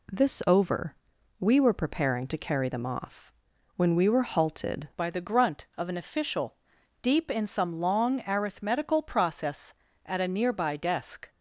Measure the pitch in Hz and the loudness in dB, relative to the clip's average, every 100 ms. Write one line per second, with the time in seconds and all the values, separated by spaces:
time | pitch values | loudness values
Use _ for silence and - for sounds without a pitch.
0 | - 196 269 - - 185 185 - - - | -10 2 2 4 4 4 4 -2 -4 -10
1 | _ _ _ _ 190 269 262 202 156 - | _ _ _ _ 2 6 4 2 -4 0
2 | 139 123 131 156 - 139 131 123 123 127 | 0 0 -2 -6 -2 0 0 -2 -4 -4
3 | - - - _ _ _ _ - 175 170 | -8 -18 -20 _ _ _ _ 0 2 4
4 | 190 247 247 - 160 - - - 151 - | 4 4 2 0 0 -2 -6 -4 -8 -6
5 | 170 175 175 233 240 143 - - 175 175 | -4 -4 0 2 2 0 -12 -8 -6 -6
6 | - 302 294 175 131 _ _ _ _ _ | -4 -4 -2 -4 -4 _ _ _ _ _
7 | 247 302 330 220 214 - 180 165 175 208 | 2 2 0 -4 -2 -2 -2 0 0 2
8 | 240 262 - 202 208 - 202 254 302 311 | 2 0 -2 -2 -2 -6 -4 -2 2 0
9 | 311 226 175 - 151 147 - _ _ _ | 2 2 2 0 -6 -6 -14 _ _ _
10 | - 180 185 185 247 196 160 147 170 165 | -6 -2 -2 0 0 0 -2 -2 -2 -2
11 | - - - _ | -4 -14 -16 _